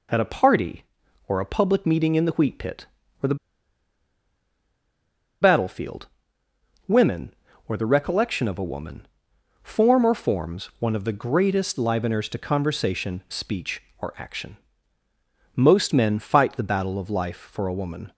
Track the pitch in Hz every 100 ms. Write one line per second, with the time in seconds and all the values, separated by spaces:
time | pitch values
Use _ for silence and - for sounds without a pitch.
0 | _ - - - 269 185 90 - _ _
1 | _ _ - 95 95 - 196 196 160 160
2 | 160 160 165 156 143 - - - - _
3 | _ _ 135 143 _ _ _ _ _ _
4 | _ _ _ _ _ _ _ _ _ _
5 | _ _ _ _ 190 151 92 - 80 -
6 | - _ _ _ _ _ _ _ - 226
7 | 180 87 - _ _ _ - 107 110 143
8 | 143 180 233 - 113 92 90 71 78 73
9 | - _ _ _ _ _ - - 226 254
10 | 233 233 - 95 82 87 - _ 117 110
11 | 101 104 120 156 196 190 185 - 113 113
12 | 113 110 104 - - 143 143 143 101 95
13 | 98 92 _ - - 95 76 - _ _
14 | - - - - - 107 _ _ _ _
15 | _ _ _ _ _ - 135 175 - 139
16 | 110 104 - 147 135 - 101 98 95 95
17 | 95 101 90 87 - - 95 92 90 82
18 | 104